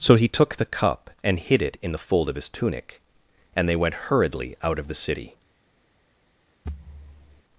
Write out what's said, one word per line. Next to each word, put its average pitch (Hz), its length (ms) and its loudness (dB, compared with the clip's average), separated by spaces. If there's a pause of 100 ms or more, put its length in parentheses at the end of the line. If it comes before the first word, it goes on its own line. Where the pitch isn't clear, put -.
So 127 140 8
he 113 120 4
took - 280 2
the 113 100 -2
cup - 460 -2 (120)
and 95 160 2
hid 123 220 2
it 73 220 -4
in 87 80 -4
the 76 80 -6
fold 82 280 0
of 71 60 -6
his 71 160 -8
tunic, - 540 -6 (520)
and 87 140 2
they 85 60 2
went 85 340 -2
hurriedly 67 540 0
out 80 160 -2
of 73 80 -10
the 73 80 -8
city. - 400 -2 (2250)